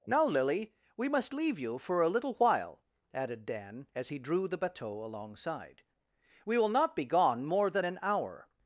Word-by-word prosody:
Now, 305 +5 +4
Lily, 205 - +1 0.2
we 240 +4 -1
must 275 -2 +1
leave 305 +1 -1
you 120 -1 -4
for 175 +6 0
a 165 - +5
little 245 +7 0
while," 235 +1 +3 0.3
added 120 -4 -5
Dan, 110 +7 -9
as 125 0 -2
he 145 - -6
drew 170 +8 0
the 185 -1 -4
bateau 115 - -5
alongside. 105 -1 -7 0.6
"We 230 +2 +2
will 220 -2 +5
not 310 +8 +3
be - - -1
gone 145 -7 +3
more 195 +5 +3
than 195 -1 +1
an 175 +1 -3
hour." 200 +1 -2
180 Hz, 185 wpm, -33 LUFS, -, 0.6 s, a